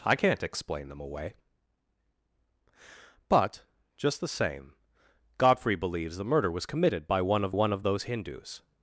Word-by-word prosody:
"I - - +5
can't - - +2
explain 70 -1 -6
them 70 0 -14
away. 75 +1 -9 1.9
But, - - +4 0.4
just - - 0
the - - -4
same, 70 0 -3 0.6
Godfrey 130 -4 +5
believes 85 -2 -5
the 100 - -6
murder 150 - +3
was 90 +2 -4
committed 155 - 0
by 95 +1 +2
one 100 +3 +2
of 95 -1 -2
one 105 +2 +2
of 100 0 -3
those 100 0 0
Hindus." 120 -6 -8
95 Hz, 150 wpm, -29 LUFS, 80-110 Hz, 1.9 s, I